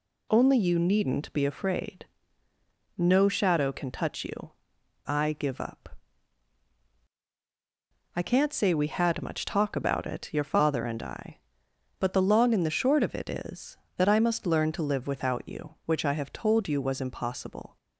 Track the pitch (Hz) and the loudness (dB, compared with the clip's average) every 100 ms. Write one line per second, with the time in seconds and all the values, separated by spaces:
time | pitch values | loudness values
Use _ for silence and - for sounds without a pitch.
0 | _ _ _ 214 262 262 185 170 175 214 | _ _ _ 4 6 4 2 2 2 2
1 | 160 139 - 151 139 - 190 170 - - | 2 -2 -2 -2 -2 -2 -4 -2 -6 -12
2 | - _ _ _ _ _ _ _ _ - | -20 _ _ _ _ _ _ _ _ -2
3 | 175 185 202 - 196 170 139 135 131 - | 4 4 4 2 2 2 0 -2 -8 -4
4 | 156 - - - - _ _ _ _ _ | -4 -4 -8 -8 -12 _ _ _ _ _
5 | - 147 151 151 139 127 - - - - | -6 -2 -2 -2 -4 -4 -8 -8 -14 -14
6 | _ _ _ _ _ _ _ _ _ _ | _ _ _ _ _ _ _ _ _ _
7 | _ _ _ _ _ _ _ _ _ _ | _ _ _ _ _ _ _ _ _ _
8 | _ - 175 247 294 - 196 156 151 - | _ -6 0 2 2 0 0 2 0 0
9 | 175 165 - - - 202 208 - - - | 0 0 -4 -6 -2 0 0 0 0 0
10 | - - - 147 147 - 151 131 120 117 | -4 -8 -4 -4 0 2 2 2 -2 -4
11 | 67 - - - _ _ _ _ _ _ | -6 -8 -12 -18 _ _ _ _ _ _
12 | 185 190 185 214 240 214 160 - 254 294 | 0 2 4 4 4 4 2 0 2 2
13 | 220 - - - - - - - _ - | 2 -2 -4 -4 -6 -10 -16 -20 _ 0
14 | 185 214 226 226 180 160 156 - 147 139 | 2 4 2 0 2 2 2 0 0 0
15 | 135 139 131 127 - - - _ - 160 | -2 -2 -2 -2 -6 -10 -12 _ -4 0
16 | 147 151 139 - 214 220 196 143 127 135 | 0 -2 -6 -2 2 2 2 -2 0 -2
17 | 131 - 120 - - - - _ _ | -4 -4 -6 -4 -12 -12 -14 _ _